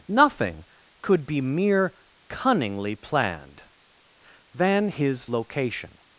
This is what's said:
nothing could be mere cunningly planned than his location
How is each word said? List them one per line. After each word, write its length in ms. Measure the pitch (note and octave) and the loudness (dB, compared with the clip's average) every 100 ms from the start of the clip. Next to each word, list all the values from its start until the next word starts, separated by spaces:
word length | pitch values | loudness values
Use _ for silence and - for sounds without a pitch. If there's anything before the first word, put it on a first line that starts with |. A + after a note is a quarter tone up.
| - | 0
nothing 580 | A3 D4 - G2 D#2+ - - - _ | 4 4 4 -4 -4 -16 -20 -20 _
could 240 | - F3+ C3+ | 2 2 2
be 140 | D3+ | -2
mere 540 | C3 D3+ G3+ G3 F#3 - - _ - | 0 0 2 2 0 -4 -20 _ -16
cunningly 680 | - C4 A3 A2 G2+ G2+ G#2+ | -2 2 2 0 -2 -4 -6
planned 680 | - D3 G#2+ E2 C#2 C#2+ - - - - - - - - - | -2 0 0 -2 -12 -20 -20 -20 -20 -20 -20 -20 -20 -20 -20
than 340 | B2 F#3 G3 | -2 2 2
his 440 | G#3 D#3 C#3+ B2+ - | 0 0 -2 -2 -4
location 720 | A#2+ A#2 D3 B2+ - - - - | -4 -2 -4 -4 -6 -12 -20 -20